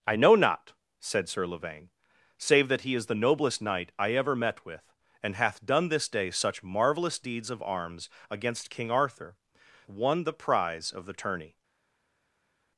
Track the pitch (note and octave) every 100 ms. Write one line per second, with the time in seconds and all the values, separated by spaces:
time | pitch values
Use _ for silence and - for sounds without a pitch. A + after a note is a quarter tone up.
0 | - A2 D3+ A3 C3 D#2+ - _ _ _
1 | - G#2+ F2 - F2 E2+ E2+ D#2 F2 _
2 | _ _ _ _ - C#3+ C3+ C3 C3 B2
3 | A2 A2 A#2+ D3+ C#3 - G#2+ F#2 F2 -
4 | G2+ B2 C#3 B2+ A#2 - F#2 D#2+ _ _
5 | _ _ G#2+ F#2+ A2+ - G#2 C#3+ F3 D3+
6 | - A2 F#2 - G#2 - F#2 G2 B2 D#3
7 | F3 - B2+ A#2 G#2+ A2+ - F#2 E2+ E2+
8 | - - - G2+ A#2+ A#2 - - A2+ B2
9 | C#3 - D#2+ - _ _ - - - G2
10 | B2+ E3 D#3 D3 - A#2 E2+ E2 - F#2+
11 | F2+ F#2 G#2 F2+ D#2+ _ _ _ _ _
12 | _ _ _ _ _ _ _